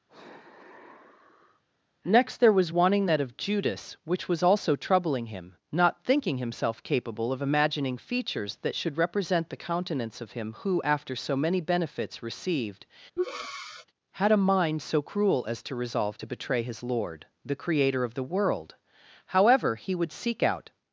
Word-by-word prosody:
Next, 235 +8 +4
there 230 -3 +8
was 185 -4 +3
wanting 185 +4 +4
that 160 -4 +3
of 125 -4 -4
Judas, 205 0 -2
which 180 +3 -2
was 175 -1 -1
also 180 -3 +5
troubling 155 -7 +1
him, 95 -4 -12
not 175 +2 +2
thinking 260 - +2
himself 115 -2 -3
capable 115 -1 -2
of 130 +1 -3
imagining 145 -2 +1
features 180 - -4
that - - -2
should 165 -4 -3
represent 170 0 0
the - - -9
countenance 165 -11 -4
of 120 - -10
him 110 -2 -6
who, 185 -3 0
after 145 -2 0
so 140 +3 -2
many 165 +7 +1
benefits 175 -5 -2
received, 115 - -4 1.3
had 200 +2 +2
a 215 - +7
mind 185 -6 +2
so 155 - +1
cruel 195 - +1
as 115 0 -5
to - - -7
resolve 115 -4 -2
to - - -9
betray 125 -1 -2
his 120 -1 -8
Lord, 115 -11 -4 0.2
the 140 - -2
Creator 135 -5 +1
of 120 -1 -4
the 130 - -3
world. 190 +9 -1 0.5
However, 200 - +5
he 185 - -5
would 170 -3 -2
seek 235 +7 -4
out - - 0
155 Hz, 155 wpm, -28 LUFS, 125-185 Hz, 1.3 s, there